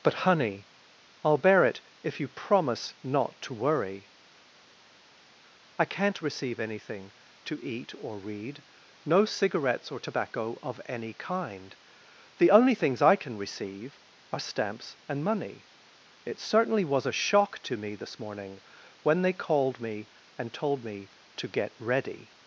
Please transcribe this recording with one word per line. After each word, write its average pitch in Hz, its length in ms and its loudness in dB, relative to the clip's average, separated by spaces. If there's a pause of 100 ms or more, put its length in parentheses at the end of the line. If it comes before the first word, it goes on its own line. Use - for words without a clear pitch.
But, 151 120 4
Honey, 120 500 2 (580)
I'll 151 140 6
bear 185 260 6
it 120 180 2 (220)
if - 160 -6
you 143 80 -4
promise - 760 0
not 135 380 0
to - 120 -10
worry. 107 560 -2 (1700)
I 170 60 2
can't 196 380 -2
receive 127 380 -4
anything 107 500 -8 (340)
to 151 180 -6
eat 135 360 -8
or 113 200 -8
read, 107 440 -10 (420)
no 175 200 6
cigarettes 160 680 0
or 131 80 -8
tobacco 117 640 -4
of 127 260 -8
any 113 260 -6
kind. 104 600 -8 (640)
The 175 140 8
only 240 220 8
things 139 280 2
I 170 140 8
can 127 200 -8
receive 101 640 -8 (340)
are 135 60 -4
stamps 113 580 -6 (120)
and 143 160 -4
money. 123 400 -4 (600)
It - 140 -6
certainly 220 460 2
was 139 200 0
a 127 80 0
shock - 520 2
to 127 120 -4
me 104 200 -6
this - 240 -12
morning 101 400 -10 (420)
when 160 200 4
they 185 100 2
called 139 480 0
me 110 260 -6 (320)
and 117 140 -6
told 143 320 -2
me 101 260 -8 (260)
to - 120 -8
get 104 320 -2
ready. 123 520 -4 (140)